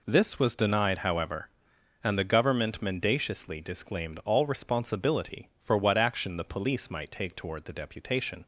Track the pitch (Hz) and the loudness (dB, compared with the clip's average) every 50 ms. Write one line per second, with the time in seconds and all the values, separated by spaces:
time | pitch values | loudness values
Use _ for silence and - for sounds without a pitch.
0 | _ - 110 170 220 - - - 135 120 - - 113 104 104 104 104 98 95 - | _ 4 4 4 4 4 2 2 2 2 2 2 2 4 4 4 4 2 2 2
1 | - 95 87 85 82 80 80 78 - - _ _ _ _ _ _ _ _ _ _ | 0 0 2 2 0 -2 -4 -8 -8 -12 _ _ _ _ _ _ _ _ _ _
2 | - 113 101 95 95 98 123 113 117 139 131 120 113 110 - - 110 98 95 87 | -2 0 2 2 2 4 4 4 6 4 2 2 0 -2 -2 -4 -4 -4 -2 0
3 | 90 101 123 147 - - 98 - - - 82 80 80 - 90 - - - 104 87 | 0 0 0 0 -2 -6 -6 -8 -8 -10 -10 -8 -8 -8 -8 -8 -8 -6 -6 -6
4 | 82 80 78 80 - 104 107 127 151 143 131 - - - 123 120 117 - 113 95 | -6 -6 -10 -8 -2 2 2 2 2 2 -2 -6 -2 -2 -2 -2 0 -2 -4 0
5 | 95 139 160 110 - - - - - _ _ _ _ - 110 104 98 104 98 110 | 0 0 0 0 -4 -6 -12 -14 -16 _ _ _ _ 2 2 6 6 6 6 6
6 | 113 120 - - - 95 87 85 82 - - 98 98 131 139 120 - - 98 78 | 4 2 0 -2 -6 -4 -4 -6 -6 -4 -6 -4 -2 -2 -2 -2 -4 -6 -6 -8
7 | 76 - - - 101 87 - - - 85 80 76 - - 78 78 76 - - 85 | -8 -10 -6 -8 -8 -8 -6 -10 -10 -8 -8 -8 -10 -10 -10 -10 -10 -10 -12 -16
8 | - - 127 127 - - - 90 - | -4 -2 -2 -2 -2 -6 -10 -12 -14